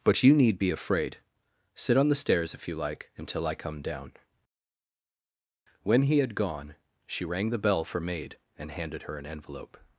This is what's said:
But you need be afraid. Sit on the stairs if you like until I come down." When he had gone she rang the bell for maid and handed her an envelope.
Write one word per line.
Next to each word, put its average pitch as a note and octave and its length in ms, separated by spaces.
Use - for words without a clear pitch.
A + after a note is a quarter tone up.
But - 200
you C3+ 100
need A#2+ 260
be F#2+ 120
afraid. D#2+ 480
Sit - 220
on D3 120
the D3 60
stairs F2 380
if - 140
you E2+ 80
like D2+ 420
until E2 300
I D#2 80
come D2+ 260
down." C#2+ 320
When A#2+ 200
he D3 160
had B2 160
gone D2+ 400
she - 180
rang F#2 240
the A#2 80
bell G2+ 260
for - 160
maid E2 380
and D2+ 140
handed D#2 340
her D#2 140
an C#2+ 80
envelope. D2 540